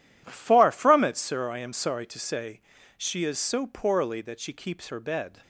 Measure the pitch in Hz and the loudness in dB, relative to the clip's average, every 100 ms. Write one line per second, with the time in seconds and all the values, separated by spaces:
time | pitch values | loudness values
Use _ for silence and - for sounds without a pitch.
0 | _ _ - - - 233 196 - 262 302 | _ _ -20 -18 6 8 8 6 6 6
1 | 165 - - 131 123 120 123 120 156 120 | 4 -2 -6 -4 -4 -6 -10 -6 -4 -4
2 | 113 117 - 131 117 107 _ - - _ | -8 -12 -6 -6 -6 -14 _ -20 -20 _
3 | - 180 156 139 - 247 269 - 208 190 | -8 -2 -2 -2 -4 -4 -4 -4 0 2
4 | 127 113 110 117 - - 190 170 - 123 | 0 -4 -8 -12 -12 -10 -10 -10 -10 -10
5 | 117 156 95 95 | -6 -6 -6 -14